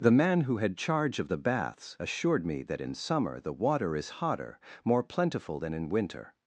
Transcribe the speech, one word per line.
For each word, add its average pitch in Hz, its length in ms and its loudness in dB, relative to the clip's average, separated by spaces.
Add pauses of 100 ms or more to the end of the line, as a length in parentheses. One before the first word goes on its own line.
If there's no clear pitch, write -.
The 117 80 8
man 165 320 6
who 127 160 0
had 98 200 0
charge 151 420 0
of 78 100 -4
the 85 80 0
baths 78 640 -4
assured 90 460 0
me 73 160 -2
that 67 180 -4
in 67 140 -6
summer 92 440 -2
the 73 140 -6
water 104 420 0
is - 300 -4
hotter 69 340 -4 (240)
more 120 220 4
plentiful 110 560 -2
than 80 160 -4
in 80 140 -2
winter. 82 460 -2 (120)